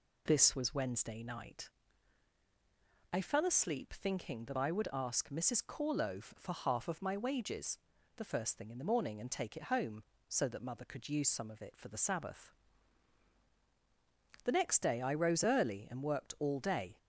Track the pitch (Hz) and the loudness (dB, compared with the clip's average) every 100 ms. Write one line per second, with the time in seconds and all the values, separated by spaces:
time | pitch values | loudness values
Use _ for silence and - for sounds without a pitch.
0 | _ _ - 151 - 135 127 143 131 120 | _ _ 4 6 6 6 -2 -2 -2 -2
1 | - 110 117 120 - - - _ _ _ | -4 -6 -8 -8 -10 -14 -16 _ _ _
2 | _ _ _ _ _ _ _ _ _ _ | _ _ _ _ _ _ _ _ _ _
3 | _ 185 - 294 349 - - 135 - - | _ -2 4 4 4 2 2 -2 -4 -4
4 | 196 190 - 117 117 135 143 185 214 135 | -2 -2 -4 -6 -2 0 2 0 -2 -2
5 | 127 - - 139 - 233 - - 302 233 | 0 -2 -2 0 0 0 -4 -4 0 2
6 | 107 95 - - - 170 151 123 - 160 | 0 -2 -10 -10 -6 -2 2 2 0 -4
7 | 190 202 247 277 - 82 - - _ _ | -2 -2 -2 -2 -2 -4 -4 -10 _ _
8 | _ - 220 127 110 - 107 117 160 240 | _ -12 -4 -2 -4 -6 -10 -6 0 2
9 | 139 107 123 - 117 160 147 254 135 107 | 0 -4 -6 -4 -4 -6 -2 0 0 -6
10 | - _ _ - 131 113 117 - 123 127 | -14 _ _ 0 0 0 -6 -8 -10 -10
11 | - 147 139 - 110 107 104 - 101 107 | -2 0 0 0 -6 -8 -12 -12 -10 -4
12 | - 185 95 - - _ _ _ _ _ | 0 0 -2 -10 -20 _ _ _ _ _
13 | _ _ _ _ _ _ _ _ _ _ | _ _ _ _ _ _ _ _ _ _
14 | _ _ _ - - 320 339 - 160 120 | _ _ _ -4 2 2 4 4 4 2
15 | 127 151 170 170 214 262 139 98 110 127 | 0 2 4 4 4 4 2 0 -6 -4
16 | 147 143 - - 147 139 196 156 92 - | -2 -2 -4 -2 0 0 0 0 -2 -10